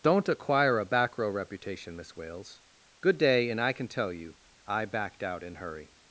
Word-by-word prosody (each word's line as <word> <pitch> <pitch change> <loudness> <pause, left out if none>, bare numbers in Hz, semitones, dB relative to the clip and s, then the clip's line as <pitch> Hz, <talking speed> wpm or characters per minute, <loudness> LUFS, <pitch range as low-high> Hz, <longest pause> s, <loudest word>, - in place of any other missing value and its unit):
Don't 180 +5 +5
acquire 140 -4 +3
a 105 - -2
back 120 +4 +2
row 105 - -1
reputation, 95 -3 -8
Miss 85 0 -15
Wales. 80 +1 -13 0.4
Good 195 +1 +4
day,' 125 -6 +5
and 115 0 -3
I 130 +3 +3
can 130 -1 -7
tell 105 -3 -3
you 80 -2 -13 0.3
I 110 +2 -2
backed 105 -2 -6
out 90 -1 -6
in 90 0 -12
hurry." 75 0 -12
105 Hz, 195 wpm, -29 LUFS, 85-125 Hz, 0.4 s, Don't